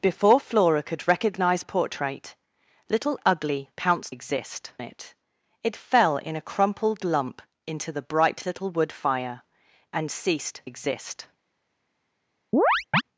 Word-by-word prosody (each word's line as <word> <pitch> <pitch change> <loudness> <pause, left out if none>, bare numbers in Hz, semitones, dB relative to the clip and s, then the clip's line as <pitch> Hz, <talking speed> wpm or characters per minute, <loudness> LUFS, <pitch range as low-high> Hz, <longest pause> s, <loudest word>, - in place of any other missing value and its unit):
Before 205 +6 +6
Flora 180 - +3
could 160 +2 -8
recognize 180 -1 +2
portrait, 140 -7 -4 0.5
Little 275 +6 0
Ugly 145 -5 +1
pounced 175 -1 0
exist - - -7
it; - - -13 0.5
it 230 -2 -2
fell 220 - +4
in 160 +2 -6
a 155 - -8
crumpled 205 0 0
lump 145 -7 -1 0.2
into 160 0 -6
the 145 - -5
bright 160 +5 +1
little 190 +2 -4
wood 165 -2 0
fire, 125 -2 -3 0.5
and 155 -3 -3
ceased 170 -6 -3
exist. - - -7
170 Hz, 115 wpm, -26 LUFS, 150-195 Hz, 0.5 s, Before